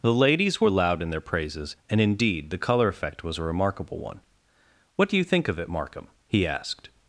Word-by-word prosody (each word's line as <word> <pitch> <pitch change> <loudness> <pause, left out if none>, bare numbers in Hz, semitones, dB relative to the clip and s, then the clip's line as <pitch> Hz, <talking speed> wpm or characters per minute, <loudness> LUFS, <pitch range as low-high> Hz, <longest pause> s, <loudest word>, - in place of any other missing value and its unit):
The 115 0 +3
ladies 155 +10 +4
were 110 - +5
loud 85 -3 +2
in 80 - -5
their 80 -1 -4
praises, 75 -1 -5
and 105 +1 +2
indeed 105 -7 +1
the 90 - -5
colour 120 +4 +3
effect 95 - -5
was 80 0 -5
a 80 - -5
remarkable 95 +4 -3
one. - - -11 0.7
"What 200 +2 +3
do 200 - +2
you 185 - +4
think 175 -3 +1
of 85 - -3
it, - - -6
Markham?" 80 -4 -7 0.2
he - - +2
asked. - - -5
95 Hz, 210 wpm, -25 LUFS, 80-120 Hz, 0.7 s, were